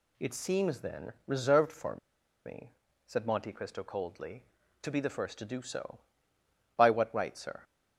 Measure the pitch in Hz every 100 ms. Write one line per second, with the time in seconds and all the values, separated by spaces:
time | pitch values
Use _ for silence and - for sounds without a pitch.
0 | _ _ 135 - - 190 190 135 - 78
1 | - - - 135 123 143 151 - - -
2 | _ _ _ _ - - - _ _ _
3 | _ 120 113 107 104 - 92 - 95 101
4 | 87 - 78 117 - _ _ _ - 143
5 | 139 - 95 - 110 127 123 - - -
6 | _ _ _ _ _ _ _ - 117 113
7 | 110 113 87 - - - - _ _